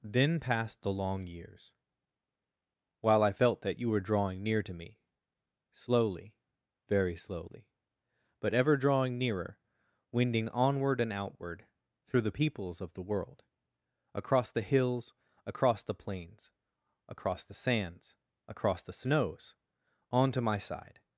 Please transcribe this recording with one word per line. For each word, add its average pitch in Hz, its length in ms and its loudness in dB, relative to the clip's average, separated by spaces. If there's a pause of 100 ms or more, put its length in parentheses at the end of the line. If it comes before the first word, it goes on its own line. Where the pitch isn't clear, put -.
"Then 131 360 2
passed 113 420 -2
the 101 100 -2
long 95 360 -2
years - 460 -16 (1300)
while 110 220 6
I 104 80 4
felt 120 300 2
that 98 180 -4
you 120 100 -2
were 107 100 2
drawing 98 440 0
near 110 180 0
to 92 120 -8
me, 85 300 -16 (680)
slowly, 107 680 -2 (500)
very 92 280 2
slowly, - 560 -12 (680)
but - 140 0
ever 131 240 4
drawing 131 400 2
nearer, 104 420 -2 (520)
wending 120 380 2
onward 135 520 0
and 117 100 0
outward 95 540 -6 (400)
through 123 160 2
the 107 100 0
peoples 110 500 -4
of 92 120 -10
the 95 100 -8
world; 98 400 -6 (720)
across 123 340 0
the 117 120 -4
hills, 123 520 0 (320)
across 117 380 2
the - 120 -6
plains, 92 560 -12 (560)
across - 380 -4
the - 80 -20
sands, 101 600 -2 (320)
across 98 340 -2
the - 120 -14
snows, 127 600 -2 (600)
on 131 180 4
to 127 100 -2
my 107 180 2
side. - 420 -12 (160)